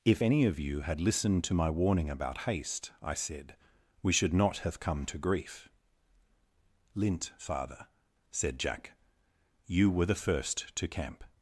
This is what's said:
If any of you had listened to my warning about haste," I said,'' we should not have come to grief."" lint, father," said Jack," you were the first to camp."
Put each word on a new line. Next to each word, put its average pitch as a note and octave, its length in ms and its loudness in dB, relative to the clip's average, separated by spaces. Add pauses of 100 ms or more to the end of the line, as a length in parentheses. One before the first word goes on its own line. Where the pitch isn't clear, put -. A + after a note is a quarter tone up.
If A2+ 200 6
any B2+ 240 4
of E2 140 2
you C#2+ 220 -2
had D#2 200 -2
listened F#2+ 440 2
to - 80 -2
my E2 160 4
warning E2+ 400 2
about C#2 340 -6
haste," - 500 -6 (100)
I D2+ 140 -6
said,'' C#2+ 400 -10 (480)
we F#2 100 4
should E2+ 200 2
not G2 260 4
have - 200 -4
come D2 280 -2
to - 100 -10
grief."" F2 520 -4 (1200)
lint, G2 440 -2
father," C2 500 -8 (420)
said C2 300 -4
Jack," - 340 -6 (720)
you F#2+ 240 4
were F2 160 4
the G2 100 2
first - 600 -2
to E2+ 120 -4
camp." - 360 -8 (180)